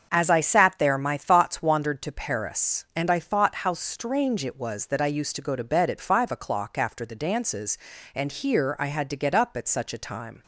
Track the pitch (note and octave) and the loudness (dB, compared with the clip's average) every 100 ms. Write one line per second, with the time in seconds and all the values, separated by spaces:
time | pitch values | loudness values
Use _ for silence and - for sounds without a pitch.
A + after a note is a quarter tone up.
0 | _ F3 E3+ E3 D3+ A3 F#3+ - C#3+ C3+ | _ 0 4 4 6 6 6 6 2 2
1 | C#3+ D3 - F3+ - - D#3+ D#3 D3 C#3 | -2 -4 4 4 4 0 0 2 0 -4
2 | D3+ - - A#2+ G2 - - - - - | -6 -8 -4 -2 -2 -4 -4 -6 -6 -4
3 | E3+ F3 - G#3 G#3 - F#3 E3+ - - | 0 0 0 2 2 2 -4 -4 -8 -8
4 | A#3 C4+ C4+ A3 C3+ C3+ A#2 G#2 - C#3 | -4 0 0 0 -4 -6 -6 -6 -4 0
5 | D3 D3 D3 - C#3+ C3 A#2 E3 E3 G#2 | 0 0 -4 -6 -4 -4 0 2 2 -2
6 | - G3+ A#3+ A#2+ - G#2+ G#2 - A#2 - | 2 2 2 -4 -4 -4 -2 -2 -2 -4
7 | A2 G#2+ D#3 A3+ A3+ G#2 G#2 - - - | -10 -4 -2 -2 -4 -6 -6 -8 -12 -20
8 | - - C#3+ - C#4 A3 C3+ - C#3+ D3+ | -10 -6 -6 -4 0 2 2 -2 -4 -2
9 | C3+ C#3 C#3+ F#3 A#3+ A#2+ - C3 A#2 A#2 | -4 -2 2 2 0 -4 -2 -2 -4 -8
10 | - A2 A#2 G#2+ | -8 -10 -10 -14